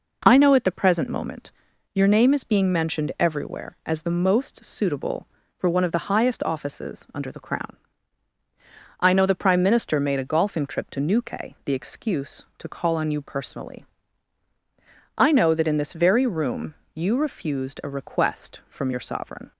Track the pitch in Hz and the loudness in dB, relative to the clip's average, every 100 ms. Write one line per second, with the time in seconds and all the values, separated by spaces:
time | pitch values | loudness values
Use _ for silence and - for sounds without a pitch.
0 | _ _ 202 262 285 269 190 - 190 175 | _ _ 6 8 6 4 2 2 2 2
1 | - - - - - _ _ _ _ 190 | -2 -4 -6 -10 -18 _ _ _ _ 0
2 | 196 214 247 285 - 202 190 175 160 - | 2 4 4 2 0 0 2 0 -2 -2
3 | 151 - 170 156 - - - - - 160 | -4 0 0 0 -8 -10 -12 -12 -6 -4
4 | 170 175 185 214 277 - - - 196 143 | -2 0 2 2 -2 -16 -16 -4 -2 -2
5 | - 58 - _ _ _ 180 175 180 170 | -4 -6 -10 _ _ _ 0 0 0 -2
6 | - 202 247 - 175 160 - - - - | 0 2 2 0 -4 -4 -6 -8 -10 -10
7 | - - 135 135 - 147 - _ _ _ | -12 -8 -8 -10 -6 -6 -6 _ _ _
8 | _ _ _ _ _ _ _ - - - | _ _ _ _ _ _ _ -20 -20 0
9 | 185 185 190 185 196 180 185 233 - 151 | 2 4 4 2 4 4 4 2 0 -2
10 | 143 139 131 156 202 160 143 - 113 - | 0 -2 0 0 0 -2 -4 -4 -6 -4
11 | 147 226 - - - - - 131 - - | 0 0 -2 -10 -12 -10 -4 -4 -6 -8
12 | - 156 139 - - _ - - 175 165 | -2 -2 -4 -14 -20 _ -14 -4 -2 0
13 | 156 151 - 139 - 120 - - - _ | 0 -2 -4 -8 -8 -10 -12 -14 -20 _
14 | _ _ _ _ _ _ _ _ _ - | _ _ _ _ _ _ _ _ _ -20
15 | _ - 277 285 165 160 156 151 147 160 | _ 0 4 6 4 2 2 0 -2 2
16 | 175 220 262 165 139 87 156 - _ - | 2 4 0 -2 -2 -2 -8 -10 _ -4
17 | 175 247 302 - 156 139 131 - 143 139 | -2 0 -2 -4 -4 -4 -6 -8 -8 -8
18 | - - 117 - - - _ - 131 127 | -6 0 0 -2 -18 -20 _ -6 -4 -4
19 | - - - - - | -6 -8 -8 -14 -16